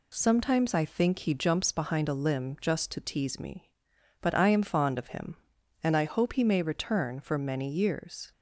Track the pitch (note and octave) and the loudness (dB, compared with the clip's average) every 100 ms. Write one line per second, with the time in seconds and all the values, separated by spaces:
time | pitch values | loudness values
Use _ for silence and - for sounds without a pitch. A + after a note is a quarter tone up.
0 | _ - A#3 A#3 - B3+ B3 E3+ D#3 - | _ 0 2 4 4 2 2 0 -2 2
1 | F3 F3+ - C#3+ F3 E3 - - D3+ D#3+ | 2 2 -2 0 2 2 0 -4 -2 0
2 | D3+ C#3 D3 C#3 C3 C#3+ - D#3+ - - | 0 0 0 0 -4 -4 -2 -2 -4 -8
3 | - D3 C3+ - - F3+ _ _ _ _ | -6 -4 -4 -6 -10 -12 _ _ _ _
4 | _ _ F3 E3+ G3 G#3 G3+ D#3+ C#3+ B2+ | _ _ -2 4 4 4 2 0 0 -2
5 | - - - - _ _ _ _ D#3+ D#3 | -6 -10 -10 -14 _ _ _ _ 0 2
6 | D3+ - A#3+ - A3+ F#3+ D#3+ D#3 - G#3 | 2 0 0 2 2 2 0 -4 -2 0
7 | B2 C3 - D3 C#3 C3 C3+ D#3 G#3 D#3 | 0 -6 -4 -2 -2 -2 -2 0 0 0
8 | - - - _ | -8 -16 -16 _